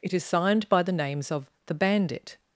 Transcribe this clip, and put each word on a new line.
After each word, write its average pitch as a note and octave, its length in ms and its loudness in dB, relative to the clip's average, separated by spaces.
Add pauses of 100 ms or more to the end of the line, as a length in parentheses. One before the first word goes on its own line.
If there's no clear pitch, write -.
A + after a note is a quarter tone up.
It F#3+ 120 -4
is F3+ 100 -2
signed G3 460 2
by F3+ 140 6
the F3+ 80 -2
names C#3+ 400 -4
of C#3+ 180 -6 (180)
the E3 60 -4
bandit. G3 640 0 (180)